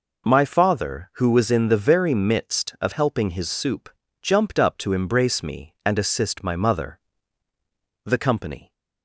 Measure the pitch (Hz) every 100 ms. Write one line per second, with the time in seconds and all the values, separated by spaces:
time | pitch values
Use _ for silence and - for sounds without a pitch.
0 | _ _ 110 131 143 - 190 139 73 69
1 | 90 - 123 120 110 117 113 107 104 175
2 | 175 117 98 110 - - - - 95 -
3 | 147 - 101 87 82 - 139 104 - _
4 | _ _ - 196 214 - 110 - 104 95
5 | 92 123 127 - 78 71 71 _ - 104
6 | 101 - 104 - 92 85 110 90 65 -
7 | _ _ _ _ _ _ _ _ _ _
8 | - 120 131 113 85 65 - _ _ _